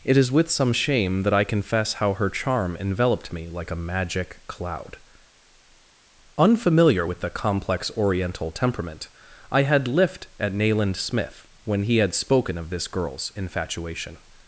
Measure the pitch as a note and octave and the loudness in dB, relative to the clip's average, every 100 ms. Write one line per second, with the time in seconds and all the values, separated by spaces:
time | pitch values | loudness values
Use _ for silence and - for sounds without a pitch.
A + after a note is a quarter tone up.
0 | - C3+ B2+ C#3 E3+ - B2+ A#2 - C3+ | 4 4 6 2 2 0 0 0 0 0
1 | F#2 F#2+ G2 G2+ G#2 G#2 - A2+ G#2+ - | 2 0 2 2 2 -2 0 -2 -2 -2
2 | G#2 F#2+ G2 - C3+ B2+ F2+ E2+ G2 G2 | -2 0 -2 -2 -2 0 -2 -2 -4 0
3 | B2 G#2 - E2+ E2 F2 E2+ E2+ E2+ F#2 | 2 0 -4 -10 -8 -10 -6 -6 -4 -4
4 | F2+ F#2 F2+ - - - F2+ D#2 - - | -2 -4 -6 -12 -16 -10 -8 -8 -12 -18
5 | - - _ _ _ _ _ _ _ _ | -20 -20 _ _ _ _ _ _ _ _
6 | _ _ - - F3 A#3 F3+ D#3+ E3 F#2 | _ _ -12 2 4 4 4 6 6 4
7 | E2+ F2+ F2 - A2 G2 - F#2 - - | 0 -4 -6 -2 0 0 0 -2 -2 0
8 | G2+ F#2 F2+ - E2 - B2+ A#2+ E2+ D#2 | 2 2 -2 -4 -8 0 -2 0 -8 -12
9 | - - - - - C3+ C#3 D3 B2+ C#3+ | -18 -20 -20 -20 -2 0 2 2 2 2
10 | F#3 - - - G2+ G2 A2 G#2+ G2+ F#2 | 2 0 -20 -6 -4 0 2 2 0 -2
11 | - A#2 F2 - - - - G2+ G#2 A#2 | -2 -4 -4 -10 -20 -12 -4 -2 2 2
12 | G2 - - C3+ A#2+ E2+ D#2+ F2 - F#2+ | 2 0 2 2 2 -6 -6 -8 -6 -4
13 | D#2+ C2+ - - F#2 - D#2+ - E2 D#2+ | -4 -6 -10 -8 -6 -6 -6 -8 -8 -10
14 | - E2 - - | -12 -14 -20 -20